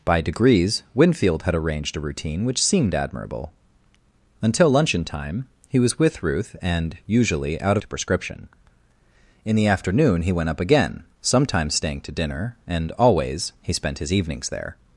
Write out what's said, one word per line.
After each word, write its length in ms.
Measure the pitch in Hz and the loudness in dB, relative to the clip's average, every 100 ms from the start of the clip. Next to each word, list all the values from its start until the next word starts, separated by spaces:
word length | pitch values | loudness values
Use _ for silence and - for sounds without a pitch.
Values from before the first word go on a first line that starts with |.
By 180 | - 85 | 2 0
degrees, 600 | 82 - 127 104 92 - _ | 0 2 4 6 4 -2 _
Winfield 480 | 117 175 160 95 80 | 2 2 4 0 0
had 120 | - | 0
arranged 400 | 82 80 76 76 | 0 -2 -4 -6
a 60 | 80 | -8
routine 420 | 73 69 80 80 | -8 -6 -6 -4
which 180 | 120 131 | -4 -2
seemed 320 | - 196 113 | 2 2 2
admirable. 580 | 76 71 62 52 58 - _ _ _ _ _ _ _ _ _ | 0 -4 -6 -10 -10 -10 _ _ _ _ _ _ _ _ _
Until 280 | 110 113 165 | -2 4 4
luncheon 340 | 131 160 87 | 4 2 -2
time, 420 | 82 73 71 98 135 _ _ | -4 -8 -6 -8 -8 _ _
he 120 | 131 | 2
was 200 | 120 - | 2 2
with 240 | 160 - | 0 2
Ruth 320 | 82 71 110 - | -2 -2 -4 -6
and, 360 | 90 85 82 - | -2 0 -2 -8
usually, 560 | - 113 113 76 71 80 | 0 2 2 0 -4 -2
out 160 | 95 101 | 0 0
to 100 | - | -2
prescription. 600 | - - 90 - - - _ _ _ _ _ _ _ _ _ | -10 -2 -2 -2 -14 -18 _ _ _ _ _ _ _ _ _
In 120 | 110 110 | 0 2
the 100 | 104 | 4
afternoon, 560 | 92 - 98 156 85 | 2 2 2 4 4
he 100 | 85 | 2
went 180 | 87 80 | 0 0
up 100 | 80 | -2
again, 440 | 90 147 73 - - _ | 2 2 2 -6 -18 _
sometimes 540 | - 123 147 92 76 | 0 2 2 0 -2
staying 280 | - 80 71 | -2 -4 -6
to 100 | - | -8
dinner, 440 | 76 78 69 113 - - | -6 -4 -4 -8 -10 -6
and, 260 | 85 80 | -4 -4
always, 600 | - 123 85 65 73 - _ | 2 4 4 0 -6 -8 _
he 100 | - | -6
spent 260 | 85 76 69 | -4 -4 -6
his 140 | 73 | -2
evenings 380 | 98 80 71 - | 0 0 -6 -8
there. 260 | - 50 - _ | -8 -10 -14 _